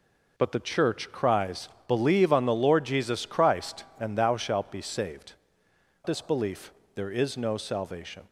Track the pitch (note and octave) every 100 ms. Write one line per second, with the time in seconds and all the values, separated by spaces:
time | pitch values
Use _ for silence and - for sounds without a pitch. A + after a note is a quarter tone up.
0 | _ _ _ _ B2 B2 - - C#3 G#2+
1 | - - C3 A2 F#2+ F2+ - - - A#2+
2 | B2 G3 F3+ C#3+ B2 A2+ C3+ D#3+ B2+ C3+
3 | A#2 A#2 - - E3 F#2 - - - -
4 | A2 G#2 A2+ A#2+ - G#2 - G2 - -
5 | F#2+ C#2 - - _ _ _ _ _ _
6 | - D#3 - C#3+ G#2 F2+ - _ _ -
7 | G2 G#2+ C3+ C3 A#2 G#2+ - G#2 F#2 F2
8 | E2+ - -